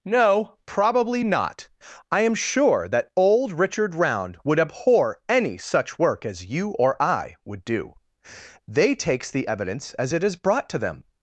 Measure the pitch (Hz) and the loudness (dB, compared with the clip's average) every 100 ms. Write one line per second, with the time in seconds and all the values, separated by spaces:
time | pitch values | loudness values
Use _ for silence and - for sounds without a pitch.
0 | 185 240 220 202 214 _ - - 208 240 | 0 2 4 4 -2 _ -6 0 2 2
1 | 240 247 226 160 90 - - _ - - | 0 -2 0 0 -2 -6 -20 _ -20 -20
2 | _ 185 226 220 - 254 277 113 87 120 | _ 0 2 0 -2 2 4 2 0 -2
3 | - - 190 220 262 160 190 - 214 165 | 0 2 4 4 0 -2 -2 0 -4 0
4 | 165 110 92 87 139 151 156 - - 226 | 0 0 -6 -6 0 2 0 0 2 4
5 | 120 - - 254 180 92 - 131 127 - | 2 -4 0 0 0 -6 -2 -2 -2 0
6 | 160 107 113 90 92 147 208 - 131 - | 0 0 -8 -10 -8 -6 -4 0 0 2
7 | 160 131 65 - - 101 - 110 - - | 0 0 -4 -14 -14 -12 -4 -4 -4 -16
8 | _ _ - - - - - 110 220 277 | _ _ -20 -20 -20 -20 -2 2 2 0
9 | 175 127 - 139 113 107 92 101 - - | -2 -2 -4 -6 -4 -4 -4 -8 -10 -8
10 | 127 165 202 175 190 247 - 147 101 73 | -4 -2 -2 -2 -2 -2 -2 -6 -6 -8
11 | _ _ | _ _